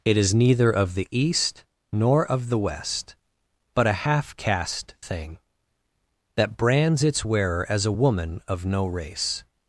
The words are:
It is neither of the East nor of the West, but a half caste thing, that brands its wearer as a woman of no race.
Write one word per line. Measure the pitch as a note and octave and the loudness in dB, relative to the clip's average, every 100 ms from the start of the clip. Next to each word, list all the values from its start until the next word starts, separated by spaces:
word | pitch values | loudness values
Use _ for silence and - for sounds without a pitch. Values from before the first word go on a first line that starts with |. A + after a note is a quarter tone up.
It | A2+ G#2+ | 2 2
is | F#2+ | 4
neither | A2 B2 B2 A#2+ | 4 4 6 4
of | G2+ G2 | 2 0
the | F#2 F#2 | -2 -4
East | B2 C#3+ - - - _ _ _ | -2 -2 0 -4 -6 _ _ _
nor | G#2+ A#2 D3 | 0 4 2
of | - B2+ A#2+ | 2 -2 0
the | A#2 | -2
West, | G2+ - - - - - _ _ _ _ _ | -2 -4 -8 -8 -10 -20 _ _ _ _ _
but | - | 0
a | A2+ G2+ | 0 0
half | D3 D3+ - - | 0 -2 -2 -6
caste | - F#2+ E2+ - - _ | -2 -2 -2 -8 -12 _
thing, | - F2 D#2 E2 _ _ _ _ _ _ _ _ _ - | -10 -8 -8 -16 _ _ _ _ _ _ _ _ _ -2
that | A2 G#2+ | -2 0
brands | A#2 C3+ D#3+ D#3 | 2 4 2 2
its | D3+ - | 2 0
wearer | A2 G#2+ F#2+ E2+ F#2 | -2 0 0 -2 -2
as | G#2 G#2+ | 0 0
a | |
woman | G2+ C3+ F#2+ E2+ E2 - | 2 2 2 -4 -8 -6
of | F2+ | -4
no | F#2 G2 F#2+ | -2 -2 -2
race. | F2 D#2+ - - - - _ | -4 -8 -6 -6 -6 -12 _